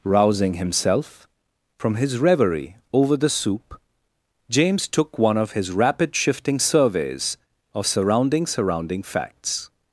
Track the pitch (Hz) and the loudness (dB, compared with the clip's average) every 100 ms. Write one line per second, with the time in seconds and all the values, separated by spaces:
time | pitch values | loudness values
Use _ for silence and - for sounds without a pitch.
0 | 98 101 104 101 95 87 90 - - 107 | 2 4 4 2 -2 -2 -4 -2 0 0
1 | 151 - _ _ _ _ _ _ 113 107 | -2 -18 _ _ _ _ _ _ -4 -2
2 | 139 120 160 175 101 80 73 95 _ 131 | -2 2 2 4 2 0 -8 -16 _ 0
3 | 139 147 151 - 107 101 _ - _ _ | 2 2 0 0 -4 -4 _ -20 _ _
4 | _ _ _ _ _ 120 175 196 - - | _ _ _ _ _ 2 2 0 -2 -2
5 | 151 - 110 107 107 107 92 92 123 - | -2 2 2 2 -2 -4 -4 2 0 2
6 | 165 - - 131 - 139 - 156 127 90 | -2 0 -2 -2 -4 -2 2 4 4 0
7 | 69 67 - - _ _ _ 104 98 104 | -4 -6 -8 -8 _ _ _ -6 -2 0
8 | 98 113 135 151 165 - 95 82 82 95 | 2 2 2 0 -2 -2 -2 -2 -4 -6
9 | - - 67 _ - - - _ _ | -4 -6 -6 _ -8 -8 -10 _ _